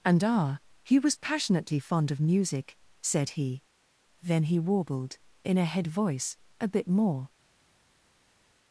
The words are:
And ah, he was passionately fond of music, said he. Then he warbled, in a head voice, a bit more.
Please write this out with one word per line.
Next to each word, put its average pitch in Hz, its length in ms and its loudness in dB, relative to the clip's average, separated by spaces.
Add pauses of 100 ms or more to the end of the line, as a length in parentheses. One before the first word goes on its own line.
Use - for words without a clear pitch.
And 175 200 6
ah, 180 340 2 (260)
he 262 140 4
was 277 200 2
passionately 180 640 -2
fond 156 300 0
of 139 100 -4
music, 160 580 0 (240)
said 143 300 -2
he. 131 300 -6 (600)
Then 165 220 0
he 170 160 0
warbled, 160 600 -2 (240)
in 185 140 0
a 180 80 2
head 170 220 -4
voice, 160 500 -4 (220)
a 226 80 -4
bit 190 200 -2
more. 175 440 0 (1400)